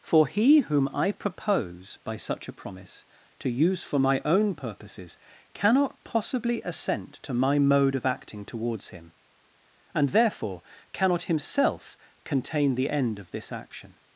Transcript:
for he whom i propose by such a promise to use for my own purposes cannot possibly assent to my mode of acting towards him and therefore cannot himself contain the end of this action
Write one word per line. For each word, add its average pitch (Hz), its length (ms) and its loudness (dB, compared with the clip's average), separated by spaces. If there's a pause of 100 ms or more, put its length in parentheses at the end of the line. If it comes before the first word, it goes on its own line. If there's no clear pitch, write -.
for 156 260 4
he 262 340 6
whom 143 320 0
i 165 180 0
propose 104 920 -4
by 110 140 -6
such - 300 -6
a 131 60 -10
promise - 520 -12 (340)
to 135 100 -2
use 165 340 2
for - 160 0
my 135 260 2
own 196 300 2
purposes 104 640 -10 (360)
cannot 254 500 2
possibly 233 600 -2
assent 156 500 -4 (100)
to - 100 -6
my 131 260 2
mode 139 360 4
of 127 100 -4
acting 110 400 -4
towards 113 440 -6
him 82 240 -14 (800)
and 147 160 2
therefore 127 520 0 (320)
cannot 180 300 2
himself 156 760 0 (260)
contain 143 520 0
the 131 140 -2
end 123 300 -2
of 95 120 -14
this 110 200 -8
action - 460 -12 (180)